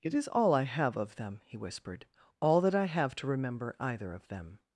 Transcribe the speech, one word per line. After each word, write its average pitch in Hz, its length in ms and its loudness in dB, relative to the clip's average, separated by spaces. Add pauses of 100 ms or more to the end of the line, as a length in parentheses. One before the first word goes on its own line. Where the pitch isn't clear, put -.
"It 165 140 -2
is 285 120 0
all 208 280 6
I 135 80 4
have 131 340 0
of 107 200 -4
them," 104 280 -8
he - 120 -14
whispered, 92 500 -10 (320)
"all 156 220 6
that 190 120 4
I 196 120 2
have 160 320 0
to 135 100 -6
remember 123 520 -2
either 104 360 -4
of - 140 -16
them. 92 280 -10 (180)